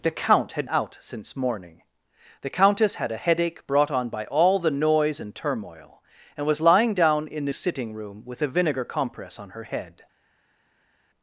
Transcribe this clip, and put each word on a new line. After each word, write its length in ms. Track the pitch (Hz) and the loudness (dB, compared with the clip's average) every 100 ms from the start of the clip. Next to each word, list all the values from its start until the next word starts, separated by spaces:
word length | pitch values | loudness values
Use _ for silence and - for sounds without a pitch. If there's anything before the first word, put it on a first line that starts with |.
The 80 | 170 | -2
count 420 | - - 180 113 | -4 4 4 4
had 160 | - 127 | -6 -2
out 260 | 151 107 - | -2 -4 -8
since 340 | - 113 101 135 | -10 -8 -8 -4
morning. 460 | 127 107 90 80 _ _ _ _ - - | -4 -4 -10 -20 _ _ _ _ -20 -10
The 100 | 139 | -8
countess 460 | - 196 202 208 - | 4 4 4 0 0
had 160 | 123 | -4
a 60 | 113 | -2
headache 500 | - 165 170 - - | 0 2 0 -4 0
brought 240 | 139 147 | 2 4
on 180 | 135 120 | 0 -2
by 180 | 110 107 | -6 -2
all 320 | 143 180 196 | 4 4 4
the 120 | 165 | 0
noise 480 | 139 156 156 151 147 | 2 2 4 2 -2
and 160 | 104 | -6
turmoil 680 | - 147 123 95 82 73 - _ - - - | -6 -4 -4 -6 -14 -20 -20 _ -20 -16 -4
and 100 | 147 | 0
was 140 | 151 | 4
lying 340 | 165 190 240 | 6 6 4
down 320 | 185 160 151 156 | 4 4 2 -2
in 200 | 151 143 | -4 -4
the 60 | |
sitting 420 | 135 185 143 113 | -2 -2 -2 -6
room 280 | 107 104 101 | -6 -10 -10
with 180 | 123 123 | -12 -4
a 60 | 143 | -2
vinegar 360 | 147 175 131 | 2 0 0
compress 540 | 120 156 127 - 92 - | -4 -2 -4 -4 -8 -8
on 120 | 101 | -8
her 140 | 110 | -12
head. 380 | 110 131 87 85 - _ _ _ _ _ _ _ _ _ _ _ | -6 -8 -8 -18 -20 _ _ _ _ _ _ _ _ _ _ _